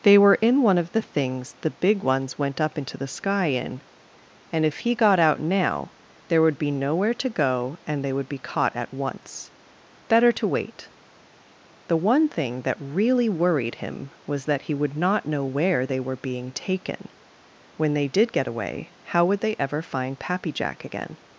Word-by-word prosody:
They 205 -1 +10
were 200 0 +8
in 245 +5 +4
one 195 -6 +5
of 170 0 -4
the 225 - +2
things 130 - -4
the 160 - 0
Big 195 +5 +1
Ones 135 -1 -1
went 140 -2 -2
up 155 0 -1
into 140 -3 -5
the 135 - -5
sky 195 +5 -1
in, 130 0 -3 0.7
and 160 -1 +1
if 155 - -1
he 240 0 0
got 210 -5 +5
out 160 -2 +4
now, 180 +4 0 0.3
there 165 -2 +4
would 160 -3 +3
be 145 0 -1
nowhere 155 +11 +1
to 260 +2 -2
go 130 - -1
and 150 -3 -3
they 135 -1 -2
would 135 -1 -3
be 140 - -6
caught - - -1
at 120 +2 -5
once. 135 0 -7 0.6
Better 235 +1 +6
to - - -2
wait. - - -4 1.0
The 165 - +3
one 250 - +4
thing 130 - -4
that - - -1
really 220 - +2
worried 165 - +1
him 140 - -9
was 140 -2 -4
that 145 -2 0
he 155 - -3
would 145 0 -2
not 185 +4 +1
know 145 -2 -1
where 140 +1 +1
they 130 -1 -2
were 130 0 -4
being 125 -1 -6
taken. 185 +7 -5 0.7
When 155 -1 +1
they 145 -1 +1
did 215 - +3
get - - 0
away, - - -6
how 170 0 +2
would 200 +2 +1
they 220 -1 0
ever 145 +3 -2
find 130 -3 -5
Pappy 180 -3 -3
Jack - - -4
again? - - -8
155 Hz, 195 wpm, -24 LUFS, 135-195 Hz, 1.0 s, They